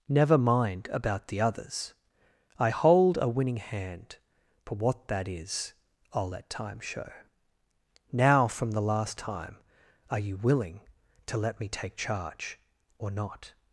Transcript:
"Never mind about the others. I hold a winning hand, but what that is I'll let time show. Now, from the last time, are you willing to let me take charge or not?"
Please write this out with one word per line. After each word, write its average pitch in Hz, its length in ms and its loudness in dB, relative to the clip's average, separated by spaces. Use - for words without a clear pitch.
"Never 147 280 6
mind 117 540 2
about 110 360 -2
the 98 140 -4
others. - 520 -2
I 117 100 4
hold 175 540 6
a 127 80 2
winning 123 280 0
hand, 95 600 -10
but 113 140 -8
what 120 300 -2
that 98 200 -2
is 85 440 -8
I'll 92 180 -2
let 92 200 -10
time 107 320 -10
show. - 300 -10
Now, 131 340 6
from 113 240 -4
the 107 100 0
last 107 380 -2
time, 90 380 -10
are 110 100 -4
you 101 180 -4
willing 113 440 0
to - 120 -6
let 110 220 -2
me 104 80 -6
take - 280 -8
charge - 640 -8
or 104 120 -6
not?" 101 440 -8